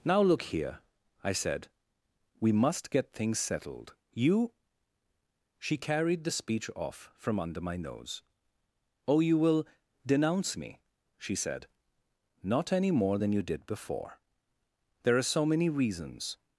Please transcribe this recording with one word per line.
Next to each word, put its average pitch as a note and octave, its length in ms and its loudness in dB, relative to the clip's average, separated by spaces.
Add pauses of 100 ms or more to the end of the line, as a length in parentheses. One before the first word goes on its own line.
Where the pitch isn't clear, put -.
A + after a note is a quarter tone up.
"Now F#3 180 4
look F3+ 200 6
here," D2 380 -4 (440)
I G2 100 0
said, D2 340 -2 (720)
"we A2 120 4
must A#2+ 380 2
get - 240 -2
things A2 240 -2
settled. B1+ 580 -6 (180)
You..." F3 400 2 (1040)
She - 180 -4
carried D#3+ 460 -2
the E3 80 -2
speech - 440 -4
off - 400 -8
from G#2+ 240 -2
under E2+ 220 -4
my F2 160 -4
nose. B1 460 -10 (840)
"Oh, D3 120 4
you E3 180 4
will D#3 300 2 (380)
denounce D#3 520 2
me," B1+ 220 -10 (380)
she - 180 -4
said, C2+ 320 -6 (760)
"not A#2+ 320 0
any F#3 160 2
more G2+ 300 2
than G#2 160 0
you G2+ 80 0
did F2 240 -6
before; - 540 -8 (840)
there A#2+ 160 4
are C3 40 2
so D3+ 220 0
many D#3+ 240 2
reasons. F2 680 -2 (220)